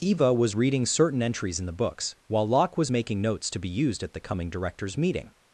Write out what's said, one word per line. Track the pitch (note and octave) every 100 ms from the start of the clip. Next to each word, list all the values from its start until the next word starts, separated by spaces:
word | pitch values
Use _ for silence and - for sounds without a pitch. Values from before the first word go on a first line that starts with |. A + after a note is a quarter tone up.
Eva | F3+ F3+ C3
was | A#2+ A#2+
reading | G2+ C3 C3+
certain | A#2+ - E3 C3+
entries | A#2+ A#2 G2 F2
in |
the | F2+
books, | E2+ G#2+ - - - _
while | G#2+ G#2+
Locke | B2+ F3 -
was | C#3+
making | B2 A2+ G2+
notes | A2 G2+ -
to | G2+
be | F2+
used | F#2 D3 F#2+
at | F2+
the | F#2
coming | - F#2 E2+
directors' | F2+ F2+ - G2+ C3+
meeting. | F3 - - _ _